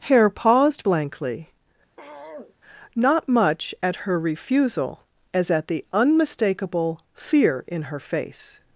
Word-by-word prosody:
Hare 235 -7 +6
paused 260 +8 +3
blankly, 155 - -3 1.4
not 275 +8 +2
much 210 - +1
at 185 +1 -3
her 180 -2 0
refusal 235 - -1 0.3
as 180 -2 0
at 160 -2 0
the 165 -2 -3
unmistakable 195 - +1
fear 275 - +1
in 170 -3 -6
her 150 -1 -9
face. - - -8
185 Hz, 110 wpm, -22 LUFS, 165-250 Hz, 1.4 s, Hare